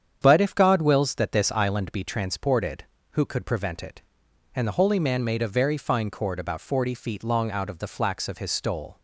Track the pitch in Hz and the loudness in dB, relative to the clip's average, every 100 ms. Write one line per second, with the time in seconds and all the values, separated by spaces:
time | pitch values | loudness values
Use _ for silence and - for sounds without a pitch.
0 | _ _ 135 165 196 - 190 190 151 139 | _ _ 6 6 4 4 4 6 4 4
1 | 143 - 107 107 98 107 101 104 92 98 | 2 -2 0 0 0 0 0 0 -4 -6
2 | 90 113 95 - 139 123 90 69 - _ | -6 -4 -4 -4 0 0 0 -8 -16 _
3 | _ - 143 127 - 110 92 85 87 - | _ -2 -2 -2 -2 -2 -2 -6 -12 -14
4 | _ _ _ _ _ - 110 101 196 202 | _ _ _ _ _ -4 -2 2 2 2
5 | 147 127 117 113 113 110 139 151 - 120 | 0 0 0 0 0 0 0 -2 -2 0
6 | 107 - 104 90 87 82 - 135 127 123 | -2 -4 -4 -4 -6 -8 -4 -2 -2 -4
7 | - 107 113 117 113 98 95 85 101 - | -6 -6 -2 0 0 -4 -6 -6 -10 -4
8 | 107 92 - 92 95 - 117 85 73 - | -4 -2 -8 -6 -6 -4 -4 -4 -8 -14